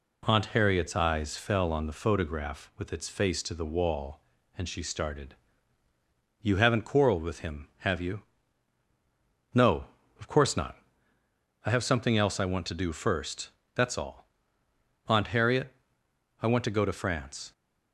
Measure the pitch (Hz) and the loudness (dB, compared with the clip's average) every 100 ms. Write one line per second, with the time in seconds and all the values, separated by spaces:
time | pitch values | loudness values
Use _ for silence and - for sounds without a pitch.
0 | _ _ - 110 - 120 104 92 82 90 | _ _ 2 2 4 2 4 2 0 0
1 | 82 78 76 - - 98 87 78 78 78 | 2 0 -4 -10 -2 0 2 -2 -4 -2
2 | 113 101 82 80 73 71 - - 101 82 | 0 0 0 -4 -6 -10 -16 -14 -10 -8
3 | - - 101 85 - 82 80 82 87 76 | -10 0 0 0 -6 -6 -4 0 0 0
4 | 69 73 _ _ _ - 87 - 82 - | -6 -14 _ _ _ -10 -8 -6 -8 -4
5 | 78 73 67 - _ _ _ _ _ _ | -6 -6 -14 -18 _ _ _ _ _ _
6 | _ _ _ _ 104 95 117 113 110 139 | _ _ _ _ -2 4 4 4 2 4
7 | 135 87 82 - 85 73 69 _ 98 87 | 4 4 -2 -6 -8 -10 -14 _ -4 -2
8 | 90 104 _ _ _ _ _ _ _ _ | -4 -6 _ _ _ _ _ _ _ _
9 | _ _ _ _ _ 120 120 73 - _ | _ _ _ _ _ 4 6 4 -6 _
10 | _ _ - 151 135 - 67 - _ _ | _ _ 0 2 2 0 -6 -10 _ _
11 | _ _ _ _ _ _ - 120 - 127 | _ _ _ _ _ _ 0 0 2 2
12 | 123 110 101 - 95 92 90 85 90 78 | 4 2 2 2 0 -2 -4 -4 -4 -2
13 | 120 82 71 - - _ _ - 120 - | -2 -2 -4 -12 -14 _ _ -2 -2 -2
14 | 69 - _ _ _ _ _ _ _ _ | -8 -12 _ _ _ _ _ _ _ _
15 | - 110 98 120 117 127 143 _ _ _ | 0 2 2 0 2 0 -2 _ _ _
16 | _ _ _ _ 113 120 113 104 98 90 | _ _ _ _ 0 0 0 0 -2 -2
17 | 101 80 69 - - _ _ _ _ | -4 -4 -8 -14 -16 _ _ _ _